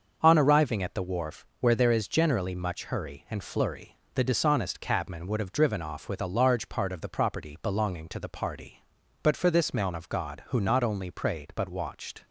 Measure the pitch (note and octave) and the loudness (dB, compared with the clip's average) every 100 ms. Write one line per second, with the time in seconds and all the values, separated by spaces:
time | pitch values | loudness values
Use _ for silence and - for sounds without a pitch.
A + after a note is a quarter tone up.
0 | _ _ D#3+ E3 C#3 D3 D3 A2 F#2 - | _ _ 6 8 6 6 4 0 -2 -2
1 | F#2 F2+ D#2 - _ _ B2 A#2 B2 A2+ | -2 -2 -2 -8 _ _ 2 4 4 4
2 | G#2+ - E3 A2+ F#2 F#2 F2+ - - A2+ | 2 2 2 2 0 -2 -4 -4 -6 -4
3 | D2+ C#2+ _ G#2 - C#3+ A2 C#2+ G2+ _ | -4 -10 _ -6 -4 0 0 -2 -14 _
4 | _ - B2 A#2+ D#3 C#3+ F2 - - G#2 | _ -2 0 2 2 2 0 -6 -2 -2
5 | F2 E2+ F2+ G#2 G2 - D3+ G2+ D#2+ D2+ | -2 -8 -4 -4 -2 2 2 2 -4 -8
6 | - G2+ F#2 G2+ C3 B2 - - F#2+ F2 | -6 -4 -2 2 2 2 -2 -4 -2 -4
7 | - - A2+ F#2 D2+ D2 G#2 G2 G#2+ E2+ | -6 -2 -2 -2 -10 -6 -2 0 0 -2
8 | D#2+ F#2+ F2 - F#2+ D#2 - - _ _ | -8 -8 -8 -6 -6 -6 -14 -18 _ _
9 | _ _ D3+ C#3+ F3+ E3 D#3 A#2+ F#2+ E2+ | _ _ -2 2 2 2 0 -2 -2 -4
10 | - F#2 D#2 D2 - A#2+ G2 B2+ A#2+ G2+ | -6 -6 -6 -10 -4 0 2 2 0 -2
11 | F#2 - B2 E2 D2+ - F#2+ F2+ D#2+ - | -6 -4 -4 -4 -6 -6 -6 -4 -6 -8
12 | - - _ | -14 -14 _